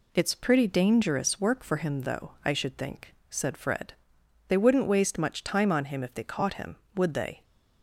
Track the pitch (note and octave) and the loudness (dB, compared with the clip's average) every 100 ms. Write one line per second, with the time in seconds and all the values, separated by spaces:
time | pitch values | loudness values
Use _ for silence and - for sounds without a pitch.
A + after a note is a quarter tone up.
0 | _ - B3+ - - B3+ A3 F3+ F#3+ A#3 | _ -2 0 -4 2 4 4 4 4 4
1 | F#3+ C3+ - - G3 B3+ - D3+ D#3+ C#3 | 4 0 -2 0 -2 -2 -2 -2 -2 -4
2 | C3 - - - - C#3+ C#3 - C#3 - | -4 -6 -8 -6 -4 -2 -4 -6 -10 -10
3 | - _ _ - C#3+ - - - - - | -18 _ _ -6 -6 -4 -4 -4 -6 -16
4 | _ _ _ _ _ F#3+ A3+ C4+ G3 G3 | _ _ _ _ _ 4 6 4 2 2
5 | G3 - D#3 - - G3 G#3 D#3 C#3 C#3 | 2 0 -4 -4 -4 0 2 0 -2 -8
6 | B2+ - - - G3 - - - _ G3 | -8 -8 -10 -4 -4 -4 -12 -14 _ -2
7 | F3+ C3 - - _ _ _ _ | 0 0 -6 -8 _ _ _ _